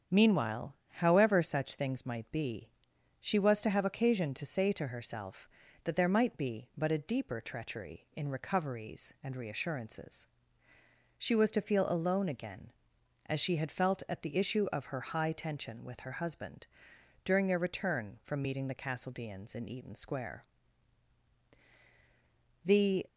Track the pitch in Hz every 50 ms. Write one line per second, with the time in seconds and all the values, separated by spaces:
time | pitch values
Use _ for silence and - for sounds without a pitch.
0 | _ _ 180 202 220 220 202 156 117 110 107 120 135 135 - _ _ _ - -
1 | 175 170 170 196 214 214 208 175 160 - - 143 127 - - - 143 131 131 123
2 | - 127 120 117 110 _ - 156 151 127 113 - - - _ _ _ _ _ _
3 | _ _ _ _ - - - 208 190 208 208 208 - 220 190 202 185 190 - -
4 | 233 240 233 190 175 143 131 - 147 - - 190 190 202 202 - 156 123 120 120
5 | 117 - - 110 101 95 - - - - _ - - - - _ _ 170 151 -
6 | 180 175 190 220 247 233 - - 147 127 113 110 117 _ _ - 151 156 156 156
7 | 147 - 233 269 - - 120 113 - - - 120 113 - - 113 95 76 80 -
8 | _ _ _ - 147 143 135 127 - - 196 185 156 143 123 113 110 - - -
9 | - - - _ - 135 127 127 120 107 110 - - 175 156 131 113 107 - -
10 | - - - - - _ _ _ _ _ _ _ _ _ - - _ _ _ _
11 | _ _ _ _ - - 240 214 214 208 - 214 - - 208 196 190 - 180 165
12 | 165 180 185 196 202 175 131 - - 107 95 - - 104 _ _ _ _ _ _
13 | _ _ _ _ _ - 156 147 - - 175 151 156 147 - - 185 185 190 -
14 | - - - - - 156 143 175 196 - - 214 202 - - 147 - - - 127
15 | - - - 160 160 160 156 - - 160 147 143 - - 110 120 123 127 123 -
16 | - 131 127 - 170 170 - _ - - - - - _ _ - - - - -
17 | - _ _ _ _ - 190 196 196 190 185 175 175 180 - - - 190 160 123
18 | 110 101 117 113 _ - 151 143 139 135 135 135 135 131 131 - - 139 127 120
19 | - 127 123 - 117 110 98 95 98 - - 120 117 - 123 127 - - 98 -
20 | - - 147 131 120 95 60 - - _ _ _ _ _ _ _ _ _ _ _
21 | _ _ _ _ _ _ _ _ _ _ - _ _ _ - _ - - _ _
22 | _ _ _ _ _ _ _ _ _ _ _ _ _ 170 202 208 202 196 190 185
23 | - - _